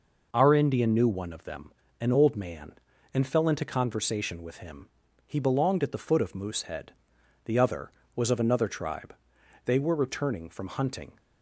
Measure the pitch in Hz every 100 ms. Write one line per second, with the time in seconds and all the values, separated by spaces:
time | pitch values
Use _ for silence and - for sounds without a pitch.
0 | _ _ _ 117 139 147 147 127 113 110
1 | 120 92 87 82 - 76 71 _ _ _
2 | 120 131 147 117 90 78 76 - _ _
3 | _ 135 135 160 165 151 143 131 123 107
4 | - 107 101 85 85 - 85 71 - _
5 | _ _ _ 151 135 131 165 190 139 -
6 | - 160 101 92 101 107 - 80 - _
7 | _ _ _ _ - 113 123 76 - _
8 | _ - 117 117 113 123 110 - 80 76
9 | - - _ _ _ - - 131 147 160
10 | 131 - 143 98 82 - 95 - 135 131
11 | 69 _ _ _